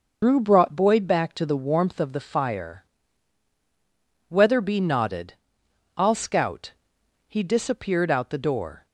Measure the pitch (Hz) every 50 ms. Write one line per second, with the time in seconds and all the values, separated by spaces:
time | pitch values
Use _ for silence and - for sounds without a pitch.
0 | _ _ _ _ 214 240 269 285 220 208 202 185 175 - 147 156 190 202 214 226
1 | 202 170 185 165 165 160 _ - 165 151 147 139 131 139 151 165 180 185 - -
2 | 165 135 131 143 - - - 156 139 123 110 95 85 82 82 95 _ _ _ _
3 | _ _ _ _ _ _ _ _ _ _ _ _ _ _ _ _ _ _ _ _
4 | _ _ _ _ _ _ 165 190 208 214 254 254 196 185 208 202 190 170 143 123
5 | 113 104 92 85 87 87 - _ _ _ _ _ _ _ _ _ _ _ _ -
6 | 180 214 226 - - - - 175 135 101 80 - - - _ _ _ _ _ _
7 | _ _ _ _ _ _ - 214 196 165 226 233 - - 240 _ - 202 185 170
8 | 175 165 147 127 123 _ - 143 127 156 135 113 87 78 73 - _ _